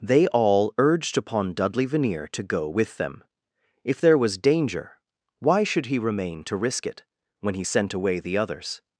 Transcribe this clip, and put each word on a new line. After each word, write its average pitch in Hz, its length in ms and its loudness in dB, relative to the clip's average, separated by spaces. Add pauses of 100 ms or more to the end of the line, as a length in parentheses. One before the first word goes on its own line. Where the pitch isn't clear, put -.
They 131 240 4
all 104 520 4
urged 151 360 0
upon 104 380 -2
Dudley 101 320 0
Veneer 123 460 -2
to - 100 -8
go 90 280 -4
with 104 320 -2
them: 71 240 -6 (600)
if 135 160 -4
there 160 200 4
was 107 180 0
danger, 131 600 0 (400)
why 180 240 2
should 165 240 -2
he 131 100 -2
remain 98 460 -4
to 104 140 -6
risk 117 280 -4
it, - 180 -8 (380)
when 98 140 -4
he 95 100 -6
sent 101 300 0
away 92 260 0
the 90 160 -6
others? 90 460 -6 (180)